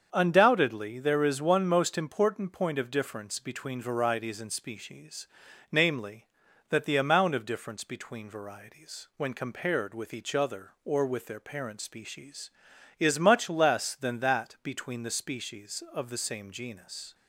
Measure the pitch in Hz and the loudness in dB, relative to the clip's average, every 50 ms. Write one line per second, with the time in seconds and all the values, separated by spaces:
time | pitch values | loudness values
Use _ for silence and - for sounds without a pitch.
0 | _ _ - 190 180 175 160 185 208 240 254 190 147 120 110 104 104 104 117 127 | _ _ 2 4 4 8 10 10 10 10 8 6 4 2 2 -6 -8 -8 -10 -2
1 | 131 147 147 147 147 147 139 135 147 165 180 190 190 180 175 175 165 - - 175 | 0 2 2 4 4 2 2 0 2 2 4 4 4 4 4 4 4 2 -2 -4
2 | 156 147 - - 208 214 202 - 196 180 - - 185 165 151 139 123 120 123 143 | -6 -6 0 2 2 2 2 -2 -8 -8 -4 -4 -2 -2 0 -2 -4 0 -2 -2
3 | 135 - - 113 104 101 - - _ 135 117 - - 139 127 123 117 123 120 117 | -2 -2 -8 -12 -10 -8 -10 -8 _ -8 -10 -8 -8 -8 -8 -6 -4 -4 0 2
4 | 120 117 117 113 113 113 107 104 113 104 - - _ 123 110 98 - - - 139 | 2 2 2 0 -2 -6 -8 -8 -8 -8 -8 -8 _ -10 -12 -12 -14 -16 -16 -18
5 | 147 151 - - - _ _ - - - - - - _ - 151 165 170 151 127 | -18 -16 -14 -16 -16 _ _ -20 -20 -20 -20 -20 -14 _ 4 4 4 4 2 -2
6 | 104 101 107 113 _ _ _ _ _ _ _ _ _ _ - 151 147 156 147 139 | -8 -10 -12 -16 _ _ _ _ _ _ _ _ _ _ 0 0 2 2 2 2
7 | 135 143 160 180 190 180 147 120 110 110 117 - - - 110 101 - - 127 120 | 4 6 4 4 6 4 0 -2 -2 -4 -6 -6 -6 -12 -12 -12 -12 -12 -12 -12
8 | - - 127 113 107 104 104 107 101 101 101 101 101 104 - 147 160 - - - | -12 -14 -12 -14 -12 -12 -12 -12 -12 -12 -14 -16 -18 -20 -20 -20 -18 -16 -16 -16
9 | - _ _ - 151 135 117 - 135 123 113 - - 180 170 135 104 101 113 113 | -16 _ _ -6 -6 -6 -4 -6 -8 -8 -8 -4 -2 0 0 0 -2 -2 -6 -10
10 | 110 - - 117 - - - 143 143 131 113 95 95 - _ _ _ - 147 143 | -8 -8 -10 -10 -8 -2 0 0 0 0 -2 -10 -12 -18 _ _ _ -2 0 2
11 | 139 131 127 120 - - 110 107 _ - - 143 135 113 107 104 - - - 113 | 2 2 0 -4 -4 -8 -12 -12 _ -10 -10 -8 -8 -8 -8 -10 -12 -12 -12 -14
12 | 107 - - - 135 143 - - - - _ _ _ - - - - - _ _ | -12 -12 -14 -14 -16 -18 -16 -16 -16 -16 _ _ _ -20 -20 -20 -20 -20 _ _
13 | 165 156 135 147 170 196 233 240 - - 170 160 160 151 123 110 - - - _ | 2 2 2 6 6 6 6 6 4 -4 2 4 4 4 4 2 -2 -6 -6 _
14 | 131 123 120 117 127 131 131 117 117 - - _ _ 139 127 - - - 123 120 | -4 -4 -4 0 2 2 2 2 0 -8 -18 _ _ -10 -8 -8 -8 -8 -8 -6
15 | 117 117 - - - - 139 120 - - - 101 101 101 - - 339 339 - 160 | -6 -4 -6 -6 -4 -6 -8 -8 -8 -10 -12 -14 -14 -12 -12 -12 -12 -8 -8 -8
16 | 131 120 123 117 - - 123 104 101 98 92 110 123 123 107 90 - - - - | -8 -6 -6 -6 -4 -4 -6 -8 -10 -12 -12 -10 -10 -10 -12 -14 -16 -14 -14 -14
17 | - - - _ _ | -14 -14 -18 _ _